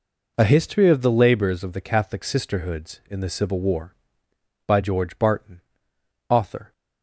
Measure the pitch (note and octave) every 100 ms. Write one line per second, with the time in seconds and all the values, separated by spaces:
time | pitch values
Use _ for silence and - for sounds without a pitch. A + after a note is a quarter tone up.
0 | _ _ _ - G#2 D3+ - - F#3+ C#3+
1 | B2 A#2 A#2+ A#2 G2 F2+ F#2+ F#2 - A2
2 | G#2 G2 - C3+ - F#2+ F2+ D#2+ D#2+ -
3 | _ G2 F2+ - G2 F#2 F#2+ E2 E2+ _
4 | _ _ _ _ _ _ - G#2 G2+ F#2
5 | F2+ - A2 G#2+ _ F2 _ _ _ _
6 | _ _ _ A#2+ G2 - - _ _ _